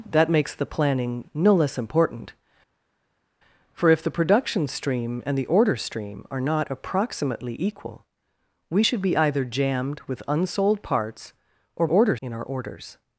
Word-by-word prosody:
That 160 +1 +4
makes 155 -3 +2
the 145 - -2
planning 125 -6 -2
no 195 +7 +5
less 150 -7 +2
important, 120 +1 -1 1.4
for 165 -2 +4
if 160 0 +5
the - - -1
production 190 - +2
stream 120 -3 -3
and 140 -1 -1
the 135 - -1
order 205 - +4
stream 105 -2 -7
are 135 -1 -4
not 155 +2 -1
approximately 135 - -3
equal 205 +4 -6 0.7
we 200 +6 +3
should 220 -1 +3
be 190 -2 +1
either 145 -3 +2
jammed 135 +2 -2
with 130 -2 -6
unsold 195 +7 +1
parts 110 0 -4 0.4
or 165 - +2
order 210 +6 +4
in 125 -3 -8
our 115 - -7
orders. 130 +1 -8
145 Hz, 150 wpm, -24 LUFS, 125-175 Hz, 1.4 s, no